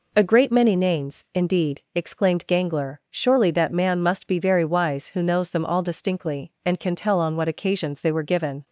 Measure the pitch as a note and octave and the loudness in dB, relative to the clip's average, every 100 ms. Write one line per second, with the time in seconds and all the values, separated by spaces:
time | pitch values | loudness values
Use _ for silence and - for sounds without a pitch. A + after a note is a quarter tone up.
0 | _ G#3+ G3 A3+ C4+ A#3+ A#3 F3+ F#3 D#3+ | _ 0 4 4 4 4 4 2 0 0
1 | C#3 - - F3+ F3 F#3 D#3 C#3 _ F3 | -4 -12 -6 -2 0 2 0 -4 _ -6
2 | - - F#3+ F3 - F3+ F3+ D#3 C#3 C#3+ | -6 0 0 0 0 0 0 -4 -4 -10
3 | _ - B3 C4 F#3 E3 E3 E3+ F#3 F3+ | _ -4 2 4 4 2 0 0 0 0
4 | F3 F#3+ - F3+ F#3+ F#3 D#3+ F3 E3+ C#3+ | 0 -2 -2 -2 2 2 2 0 0 -4
5 | - F#3 F3 F3 F3+ E3+ D#3+ F3+ F3 E3 | -6 -2 0 0 0 -2 0 -2 -2 -4
6 | - F#3 E3 C#3+ - _ F3+ F3+ F#3+ F3 | -4 -4 -4 -6 -10 _ -4 -2 -2 -4
7 | G#3+ F#3+ D#3+ D#3+ D#3+ D#3 F#3+ G3 - D3 | 0 0 0 0 -2 -2 -4 -2 -4 -2
8 | E3 D#3 D3+ F3 D#3 C#3 - | -2 -2 0 -2 -2 -6 -10